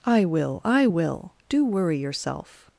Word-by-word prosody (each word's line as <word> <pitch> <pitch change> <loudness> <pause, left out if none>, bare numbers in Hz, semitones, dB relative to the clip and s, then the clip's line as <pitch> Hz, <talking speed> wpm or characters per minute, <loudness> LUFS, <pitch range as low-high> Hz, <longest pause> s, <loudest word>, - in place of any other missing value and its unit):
"I 230 -5 +4
will, 155 -5 -2
I 255 +4 +4
will; 170 -1 -1
do 290 +1 +2
worry 190 - 0
yourself." 140 -1 -7
190 Hz, 150 wpm, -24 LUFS, 155-235 Hz, -, I